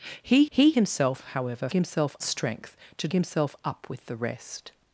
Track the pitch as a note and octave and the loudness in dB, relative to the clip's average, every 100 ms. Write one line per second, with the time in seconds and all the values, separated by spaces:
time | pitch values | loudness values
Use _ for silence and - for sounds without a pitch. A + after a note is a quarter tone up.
0 | - - - C4 D4 - D4+ D#4 G3 - | -18 -18 2 4 4 6 6 6 0 2
1 | C3+ C3 - C3+ B2 A#2+ C3 F#3 F3 - | 0 0 -6 -4 -4 -4 -2 0 0 0
2 | D3 - - - B2+ - - _ - - | -2 -2 -8 -4 -4 -4 -14 _ -20 -8
3 | D#3 F3+ F3 - C#3+ - D3+ - - - | -2 -2 -2 -2 -4 -4 -8 -8 -12 -14
4 | - A#2 A#2 A#2+ - - - _ _ | -10 -6 -6 -6 -14 -18 -18 _ _